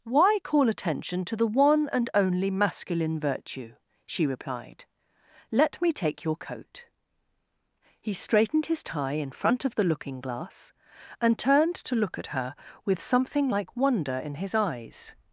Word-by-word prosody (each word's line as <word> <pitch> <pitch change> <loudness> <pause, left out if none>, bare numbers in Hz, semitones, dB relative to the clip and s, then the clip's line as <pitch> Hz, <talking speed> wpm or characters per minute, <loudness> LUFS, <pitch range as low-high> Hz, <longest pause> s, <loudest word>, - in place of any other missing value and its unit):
"Why 330 - +5
call 290 -3 +3
attention 180 -3 -2
to 225 - -3
the 230 +1 +2
one 290 +6 +5
and 235 -1 0
only 190 -1 +2
masculine 170 -5 0
virtue?" 135 -4 -4 0.3
she 165 - 0
replied. 125 - -6 0.7
"Let 300 +8 +2
me 345 -1 +4
take 165 - -3
your 160 -2 0
coat." 480 - -11 1.1
He 210 - -4
straightened 225 - +3
his 330 -1 0
tie 140 -3 -3
in 145 -2 -3
front 245 - +1
of 270 -4 -2
the 210 - +3
looking 145 -6 -2
glass 130 +6 -6 0.5
and 230 -1 +4
turned 295 +6 +4
to 255 - -2
look 215 -6 0
at - - -6
her 130 -1 -4 0.3
with 190 -3 0
something 260 - +2
like 205 -1 -2
wonder 230 - +1
in 145 +2 -6
his 195 +6 -5
eyes. 165 - -2
200 Hz, 155 wpm, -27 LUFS, 155-255 Hz, 1.1 s, Why